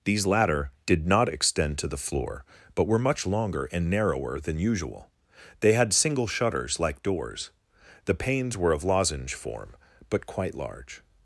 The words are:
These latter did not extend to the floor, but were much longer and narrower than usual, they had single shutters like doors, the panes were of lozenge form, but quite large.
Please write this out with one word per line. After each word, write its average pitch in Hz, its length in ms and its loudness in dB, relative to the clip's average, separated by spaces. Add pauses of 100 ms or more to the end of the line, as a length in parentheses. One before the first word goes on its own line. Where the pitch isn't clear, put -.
These 101 220 0
latter 90 460 2 (160)
did 80 180 2
not 101 240 4
extend 73 480 0
to 85 100 -6
the 80 160 -6
floor, - 400 -4 (300)
but 87 140 2
were 110 120 2
much 131 280 0
longer 95 380 -2
and 85 240 -2
narrower 71 500 0
than 78 180 -4
usual, 82 520 -2 (500)
they 110 140 8
had 113 200 4
single 139 320 2
shutters 73 540 -2
like 80 240 -2
doors, 76 480 -4 (540)
the 98 100 2
panes 127 420 -2
were 87 140 4
of 78 120 0
lozenge 87 520 0
form, 55 400 -10 (340)
but - 160 -2
quite - 300 -4
large. 65 480 -10 (220)